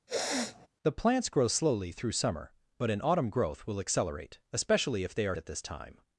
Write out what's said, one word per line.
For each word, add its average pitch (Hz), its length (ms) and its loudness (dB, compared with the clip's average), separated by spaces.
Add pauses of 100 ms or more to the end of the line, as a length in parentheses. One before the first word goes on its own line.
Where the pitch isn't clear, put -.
(800)
The 151 100 2
plants 247 360 2
grow 127 200 4
slowly 104 440 0
through 113 200 -2
summer, 87 420 -2 (240)
but 117 120 0
in 101 120 0
autumn 151 260 2
growth 98 380 0
will 101 140 -4
accelerate, 87 600 -2 (140)
especially 123 500 2
if 90 100 -6
they 107 140 0
are 90 100 0
at 82 80 -8
this - 160 -8
time. - 380 -12 (180)